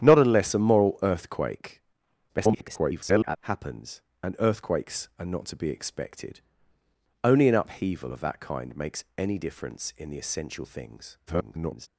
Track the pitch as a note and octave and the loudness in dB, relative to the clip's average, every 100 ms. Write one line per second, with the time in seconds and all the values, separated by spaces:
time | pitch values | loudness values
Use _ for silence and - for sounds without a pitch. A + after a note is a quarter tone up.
0 | B2+ D3+ B2 A2 - G#2 A2 G#2+ G2+ - | 10 8 8 4 2 0 4 4 4 2
1 | G2 F2+ - - C2 - - - _ _ | -2 -2 -6 -6 -6 -6 -16 -20 _ _
2 | _ _ _ - A2 G#2+ - - D2 E2 | _ _ _ 0 0 0 -6 -4 -2 -2
3 | - G2+ - - - G2+ C#2+ A1+ A1 - | 2 2 2 -6 -6 -6 -6 -12 -16 -20
4 | _ _ F#2 - A2+ G#2+ - E2+ - - | _ _ -10 0 0 0 -2 -4 -4 -12
5 | - _ F2 F2+ - - D#2+ C#2 - - | -14 _ -6 -6 -8 -6 -6 -6 -10 -10
6 | C2+ - - - _ _ _ _ _ _ | -10 -10 -16 -16 _ _ _ _ _ _
7 | _ _ A#2+ C3+ C3+ A2+ - - F#2+ E2+ | _ _ 4 6 6 6 0 -4 -4 -4
8 | B1 B1+ D2+ - - C#2 B1 A#1+ D2+ - | -8 -6 -6 -6 -8 -8 -8 -8 -8 -8
9 | - - G2 G2 D#2+ - B1 A1 - - | -14 -6 -4 -4 -8 -8 -12 -10 -14 -12
10 | D2+ C#2+ - - D2+ - C2 - A1+ A1 | -12 -10 -8 -8 -8 -10 -12 -12 -14 -18
11 | - - - E2+ G#1+ D#2+ D#2+ A1+ - | -20 -20 -4 -4 -4 -8 -8 -8 -18